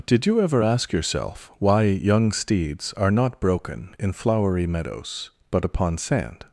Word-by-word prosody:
Did 120 -1 +3
you 220 +1 +4
ever 140 - +3
ask 115 +2 +1
yourself 85 -3 -3
why 100 +2 +4
young 105 +2 +3
steeds 85 -7 -2
are 100 -1 +1
not 125 +4 +1
broken 90 +1 -3
in 95 -2 -2
flowery 100 -4 0
meadows, 85 -1 -6 0.2
but - - +1
upon 85 -2 -2
sand? - - -3
100 Hz, 155 wpm, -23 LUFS, 90-115 Hz, 0.2 s, you